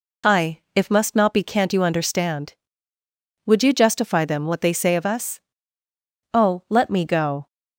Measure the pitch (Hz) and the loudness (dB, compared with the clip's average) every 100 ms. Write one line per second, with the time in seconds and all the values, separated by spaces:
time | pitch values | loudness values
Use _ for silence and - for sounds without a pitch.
0 | _ _ 214 196 160 160 _ - 185 208 | _ _ 0 0 0 -6 _ -4 0 0
1 | 214 220 208 214 180 214 190 190 180 170 | 0 0 2 0 -2 -2 0 0 0 -2
2 | 160 - 175 151 143 _ _ _ _ _ | -4 -4 -4 -6 -10 _ _ _ _ _
3 | _ _ _ _ - 214 262 262 226 - | _ _ _ _ 0 4 4 4 2 2
4 | 226 170 160 147 151 170 175 170 180 175 | -2 0 0 -2 -4 -2 -2 0 0 0
5 | 196 233 - - _ _ _ _ _ _ | -2 -6 -8 -14 _ _ _ _ _ _
6 | _ _ _ 240 202 180 _ 220 262 196 | _ _ _ 2 2 0 _ 0 0 -2
7 | 165 165 151 143 143 _ _ | 0 -2 -2 -4 -10 _ _